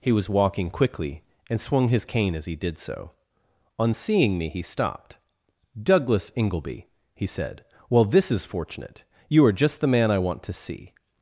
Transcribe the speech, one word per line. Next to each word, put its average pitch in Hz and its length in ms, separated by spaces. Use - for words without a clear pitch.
He 127 100
was 107 180
walking 98 420
quickly, 78 520
and 113 120
swung 127 280
his 117 160
cane 101 280
as 80 120
he 85 100
did 80 220
so. - 340
On 113 160
seeing 120 460
me 82 100
he 76 140
stopped." - 560
Douglas 123 560
Ingleby!" 87 520
he 101 120
said:" - 380
well, 120 140
this 151 260
is 107 160
fortunate! - 580
You 151 180
are 110 60
just 123 280
the 147 80
man 117 240
I 101 60
want 90 260
to 95 100
see." - 400